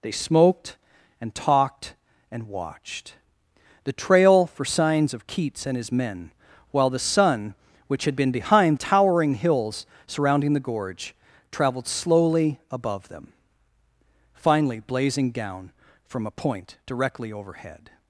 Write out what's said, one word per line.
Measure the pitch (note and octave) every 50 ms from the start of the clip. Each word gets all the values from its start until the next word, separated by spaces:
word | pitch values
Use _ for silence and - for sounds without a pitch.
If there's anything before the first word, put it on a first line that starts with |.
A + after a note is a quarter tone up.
They | - A#2
smoked | G2+ - - - D#3+ D#3+ E3+ F#3 F#3 _ - - - _ _ _ _ _ _ _ _ _
and | A#2 A2 _
talked | - - - C#3+ C#3 C3+ C3 _ _ - - - _ _ _ _ _ _ _
and | - A#2 A2+
watched | G#2 G2+ F#2+ E2+ D#2+ D#2+ - _ - - - _ - - _ _ _ _ _ _ _ _ _ _ _ _ _ _
the | C#3 -
trail | - - - F#3+ F#3 F#3 F#3+ F#3+ F#3+ F3+
for | E3 _ - C3+
signs | - - - D#3+ D#3 D#3 D#3 D3+ C#3
of | - A#2 _
Keats | - - - E3 C#3 _ - -
and | C#3 C3
his | B2 A2+ -
men; | B2 B2+ B2+ A2+ G2 F2 E2+ D#2+ _ _ _ _ _ _ _ _
while | - C#3 C3+ C3
the | B2+ B2+
sun, | - - - G3+ G3+ F3 C3+ A2 G#2 G#2+ G2+ _ _ _ _ _ _
which | _ C#3 - -
had | D#3 C3+
been | C3 C#3 C3
behind | B2 B2 - - G#3+ G#3+ F#3 D#3+ D3+ C3
towering | - - G3 G3 G3+ F#3+ F3 E3+ D#3 D3 C3+
hills | G2+ - F3 D#3 B2+ A2 G#2+ G#2+ - - _ _ _ _
surrounding | - - - C#3+ C#3+ C#3+ C#3+ C#3+ D3
the | D3 C#3+ C3
gorge, | C3 A2+ A2 G2 F#2+ F2+ - - - _ _ _ _ _ _ _ _
traveled | - - D3+ C3+ B2 B2+ A#2+
slowly | - - - - F3 E3 E3+ E3 E3 D#3+ E3 D#3+ D#3 C#3+ _ _ _
above | C3 B2 A#2+ A2+ G2+ G2 - -
them, | F2+ D#2 - - _ _ _ _ _ _ _ _ _ _ _ _ _ _ _ _ _ _ _ _
finally | _ _ - E3 D3+ D#3 D3+ C3+ A#2 A2
blazing | G#2+ - B2+ B2+ C3+ C#3 B2+ C#3+ C3 B2+
down | A2+ A#2+ G#2+ G2 F#2 F#2 F#2 F2+ _ _ _ _ _ _ _
from | _ - B2+ G#2+
a | G#2
point | _ - - D3 A#2 F#2+ F2 - - _ _
directly | - C3 A#2+ C3 C3 _ - A#2+ A2
overhead. | G#2+ G#2 G2+ G2 F2 - - F2+ D2+ - _ - _ _ _